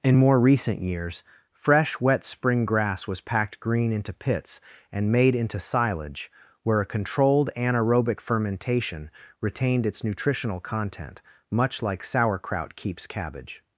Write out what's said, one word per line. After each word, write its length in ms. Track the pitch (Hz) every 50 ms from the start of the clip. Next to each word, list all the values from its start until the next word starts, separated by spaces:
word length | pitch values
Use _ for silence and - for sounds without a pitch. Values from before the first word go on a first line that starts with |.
| -
In 140 | 135 131
more 240 | 135 131 135 135 127
recent 420 | 117 131 139 123 - 120 98 90
years, 440 | 90 92 90 85 85 87 85 - _ _ _ _ _ _
fresh 480 | _ _ - - 143 151 156 - - -
wet 240 | 123 131 135 -
spring 420 | - - - _ - 127 123 120 117
grass 440 | 104 110 107 107 104 95 - - -
was 100 | 95 -
packed 400 | _ - 117 110 107 101 - _
green 320 | - 113 117 117 117 113
into 220 | 110 104 98 -
pits 480 | 98 _ - 139 113 78 - - - - _ - - - _ _
and 180 | - 101 104 104
made 240 | 113 123 127 131 123
into 240 | 120 117 107 - 98
silage 720 | - - - 123 117 113 95 80 76 73 71 - - - _ - - _ _ _
where 160 | _ 110 110 107
a 140 | 101 -
controlled 580 | - 107 98 - - - 135 139 139 147 147 - -
anaerobic 640 | 120 120 123 123 120 110 113 120 123 120 120 107 -
fermentation 920 | - - 117 110 107 101 98 92 - - 123 123 - - 85 78 76 78 _ - - - _ _
retained 440 | - 104 - - 127 127 127 123 110
its 200 | 107 - - -
nutritional 560 | 110 101 - - 143 135 - - 113 92 90
content 600 | - - 113 110 107 98 - - 78 64 - - _ - _ _ _ _
much 320 | 107 113 131 131 - -
like 220 | 117 104 95 92 -
sauerkraut 720 | - - 127 117 113 98 90 - - 101 87 78 - -
keeps 300 | - - 107 87 - -
cabbage. 540 | - - 107 87 78 69 69 65 - - - _ _ _